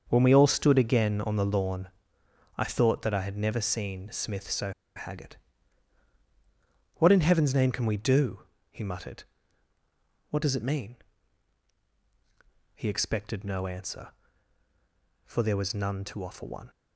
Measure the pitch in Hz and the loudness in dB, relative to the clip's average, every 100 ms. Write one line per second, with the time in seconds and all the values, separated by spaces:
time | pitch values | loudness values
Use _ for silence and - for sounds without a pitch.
0 | - 123 127 139 143 - 147 135 117 120 | 2 4 6 8 6 4 4 4 4 2
1 | 107 104 110 104 101 101 95 92 92 _ | 2 0 -2 0 2 0 0 -4 -8 _
2 | _ _ _ _ _ - 117 - 117 - | _ _ _ _ _ -6 -4 2 2 2
3 | 113 104 95 101 104 113 - - 101 92 | -2 -2 -4 -2 -2 -2 -4 -4 -4 -8
4 | 98 - - 101 - - 101 95 _ - | -10 -10 -6 -6 -6 -6 -6 -8 _ -14
5 | - 98 - - _ _ _ _ _ _ | -10 -12 -14 -20 _ _ _ _ _ _
6 | _ _ _ _ _ _ _ _ _ _ | _ _ _ _ _ _ _ _ _ _
7 | 170 196 156 165 147 131 131 123 113 104 | 4 6 6 4 4 2 2 0 -2 0
8 | 131 135 127 98 - _ _ - 101 90 | 2 2 2 -6 -18 _ _ -8 -6 -6
9 | - - - _ _ _ _ _ _ _ | -10 -16 -20 _ _ _ _ _ _ _
10 | _ _ _ 147 147 127 120 151 107 123 | _ _ _ -2 0 -2 -2 -4 -6 -16
11 | _ _ _ _ _ _ _ _ _ _ | _ _ _ _ _ _ _ _ _ _
12 | _ _ _ _ _ _ _ _ 107 101 | _ _ _ _ _ _ _ _ -4 -4
13 | - 107 - 104 101 95 92 90 - - | -4 -4 -4 -8 -4 -4 -4 -8 -10 -14
14 | - _ _ _ _ _ _ _ _ _ | -16 _ _ _ _ _ _ _ _ _
15 | _ _ _ - 110 101 98 104 101 98 | _ _ _ -2 0 0 -2 -4 -4 -4
16 | 98 107 90 - - 50 123 _ _ | -8 -8 -10 -10 -12 -12 -14 _ _